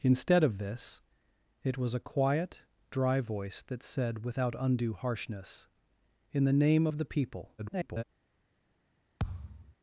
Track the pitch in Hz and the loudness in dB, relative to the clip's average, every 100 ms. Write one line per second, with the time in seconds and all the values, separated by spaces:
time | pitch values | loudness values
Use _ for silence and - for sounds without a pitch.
0 | 131 127 - 180 151 98 101 120 - - | 4 4 6 6 6 0 -6 -6 -12 -16
1 | _ _ _ _ _ _ 135 131 123 120 | _ _ _ _ _ _ -4 -2 -2 -2
2 | - - 135 147 180 - _ _ _ 135 | -4 0 2 2 -2 -10 _ _ _ 0
3 | 127 135 117 104 98 - - 123 - - | 2 2 0 -4 -6 -10 -10 -10 -6 -2
4 | 120 110 117 123 123 - 131 123 117 101 | -2 -2 -4 -2 -2 0 0 2 0 -2
5 | 127 113 - 101 92 - - _ _ _ | -4 -4 -6 -8 -10 -16 -20 _ _ _
6 | _ _ _ 147 135 139 147 156 160 147 | _ _ _ 0 4 4 6 4 4 -2
7 | 147 - 127 92 - - 107 190 170 113 | -4 -2 -2 -6 -12 -10 -6 -4 -4 -6
8 | - _ _ _ _ _ _ _ _ _ | -8 _ _ _ _ _ _ _ _ _
9 | _ _ - - - - - _ | _ _ -6 -6 -14 -20 -20 _